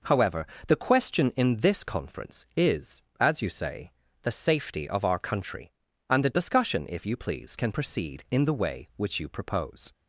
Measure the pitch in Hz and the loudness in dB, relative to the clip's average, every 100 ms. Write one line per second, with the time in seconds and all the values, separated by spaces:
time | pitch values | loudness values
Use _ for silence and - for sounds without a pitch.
0 | - 135 104 85 80 - - 156 - 254 | 2 4 4 2 -8 -12 0 0 6 4
1 | - - 131 - 127 113 165 208 - 85 | 4 2 2 2 0 4 2 2 -2 -6
2 | 69 - - - - - 175 80 - - | -6 -12 -8 -8 -6 0 2 2 -4 -8
3 | _ _ 127 160 95 - 76 58 - _ | _ _ 2 2 -2 0 -2 -8 -16 _
4 | _ _ - - - 156 - - 71 101 | _ _ -2 0 2 2 -2 -6 -4 -2
5 | 101 90 - 104 - - - _ _ _ | 0 0 -2 -4 -4 -12 -16 _ _ _
6 | _ 131 139 170 - 254 233 87 73 85 | _ 2 2 0 2 2 2 -2 -4 -6
7 | 101 120 - 67 57 - 117 123 139 - | -4 -4 -4 -6 -6 -4 -2 0 0 0
8 | 80 67 - 131 143 139 85 65 - - | -2 -8 -2 2 2 2 -2 -2 -12 -4
9 | 101 - 78 - - 95 71 - - _ | -4 -2 -6 -8 -2 -2 -2 -8 -10 _